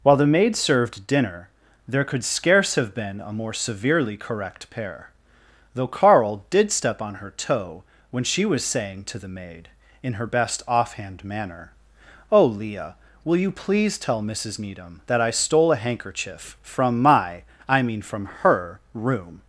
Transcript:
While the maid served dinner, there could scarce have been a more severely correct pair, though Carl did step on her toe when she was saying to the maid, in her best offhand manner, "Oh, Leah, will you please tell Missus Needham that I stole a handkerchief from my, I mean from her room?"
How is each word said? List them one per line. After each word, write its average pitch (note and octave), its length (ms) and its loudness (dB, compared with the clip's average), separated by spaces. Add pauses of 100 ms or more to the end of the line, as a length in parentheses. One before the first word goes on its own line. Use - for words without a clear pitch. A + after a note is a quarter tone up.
While C#3+ 140 8
the D3 100 4
maid G3 280 4
served A#2+ 500 0
dinner, G2 440 0 (380)
there C3+ 160 0
could C3 200 -4
scarce - 520 2
have A#2+ 200 -2
been G2+ 260 -8
a G#2 120 -10
more A2 200 -6
severely A#2 640 -2
correct - 540 -10
pair, F#2+ 400 -10 (640)
though B2+ 120 -2
Carl A#2 640 6
did G#3 220 2
step - 320 -2
on G#2 120 -8
her G2 220 -14
toe F#2 460 -4 (260)
when B2 140 -4
she F3 200 0
was F3 200 0
saying G2 420 -6
to - 140 -10
the F#2+ 80 -12
maid, F2+ 420 -14 (320)
in C3 120 -6
her A2 120 -4
best A#2+ 420 -2
offhand A2+ 560 -2
manner, G2 520 -8 (580)
"Oh, G#3 140 8
Leah, G2+ 500 -6 (300)
will E3 100 2
you F#3 160 0
please G#3 460 0
tell A2+ 240 -2
Missus G#2 360 -6
Needham F2+ 500 -12
that A#2+ 120 2
I A#2 120 2
stole D#3+ 420 4
a A2 100 -2
handkerchief G2 800 -8
from B2 400 0
my, F#2+ 400 4 (260)
I C3+ 140 4
mean A2+ 180 -2
from G2+ 240 -8 (180)
her F#2 380 2 (140)
room?" G#2+ 440 -4 (120)